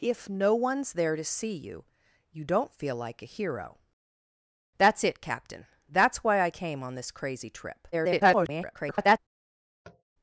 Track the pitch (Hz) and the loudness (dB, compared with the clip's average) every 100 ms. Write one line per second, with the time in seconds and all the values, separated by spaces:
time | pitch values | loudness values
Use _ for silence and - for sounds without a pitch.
0 | 226 247 - 196 196 226 254 269 277 170 | -2 -4 -6 0 2 4 2 -2 -4 0
1 | 160 156 156 - 220 175 113 87 _ _ | 0 0 -4 -6 -6 -6 -10 -14 _ _
2 | _ _ _ 156 151 185 277 _ 143 120 | _ _ _ -14 0 0 0 _ -6 -6
3 | 117 - - - 190 117 76 - _ _ | -8 -12 -16 -6 -4 -4 -8 -16 _ _
4 | _ _ _ _ _ _ _ - 196 - | _ _ _ _ _ _ _ 4 4 6
5 | 196 - - 117 - - - _ _ 160 | -2 -2 -8 -8 -8 -18 -18 _ _ 2
6 | 240 - 226 202 175 - 175 139 127 127 | 2 2 2 4 2 -2 -8 -6 -8 -10
7 | - - 139 131 113 - - - - 165 | -12 -8 -6 -6 -12 -12 -14 -14 -6 -2
8 | 165 208 190 208 170 156 185 - 147 - | 0 4 6 6 2 -4 -8 -8 -6 0
9 | 202 220 _ _ _ _ _ _ - _ | 4 4 _ _ _ _ _ _ -20 _
10 | _ _ | _ _